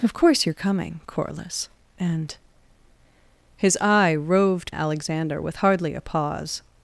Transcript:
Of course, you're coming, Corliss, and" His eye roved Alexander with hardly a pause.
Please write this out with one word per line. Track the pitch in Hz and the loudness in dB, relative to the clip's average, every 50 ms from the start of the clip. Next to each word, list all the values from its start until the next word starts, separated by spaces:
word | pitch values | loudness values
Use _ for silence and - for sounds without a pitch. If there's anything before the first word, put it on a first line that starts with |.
| 240 | 0
Of | 214 - | 0 2
course, | - 330 339 285 - - | 4 4 6 6 4 2
you're | 165 156 | -2 -2
coming, | - - 196 196 180 160 - 165 160 - | -2 0 0 0 0 -2 -6 -10 -14 -16
Corliss, | - - - - - - 151 - 175 - - - - _ _ _ _ _ - | -6 -6 -4 -4 -4 -8 -12 -12 -10 -8 -8 -8 -10 _ _ _ _ _ -4
and" | 180 175 165 160 156 147 - - _ _ _ _ _ _ _ _ _ _ _ _ _ _ _ _ _ _ _ _ _ _ _ | -2 -2 -2 -2 -4 -6 -10 -16 _ _ _ _ _ _ _ _ _ _ _ _ _ _ _ _ _ _ _ _ _ _ _
His | _ - 190 170 - | _ 0 0 2 2
eye | - 208 208 208 196 170 156 | 2 4 4 6 4 4 2
roved | 151 147 160 180 190 196 196 185 175 - - | 0 0 2 2 4 4 2 0 -2 -4 -8
Alexander | - 151 156 156 151 156 - - 160 160 160 156 143 151 | -6 -4 -2 -2 -2 -4 -4 -4 -2 -2 -2 -2 -4 -4
with | 156 160 160 | -6 -6 -4
hardly | - - 196 196 180 175 151 120 | 2 2 2 2 2 0 -4 -6
a | - | -6
pause. | - - - 160 147 147 151 - - 160 - - _ _ _ _ | -10 -4 -2 -2 -2 -2 -4 -6 -8 -10 -10 -12 _ _ _ _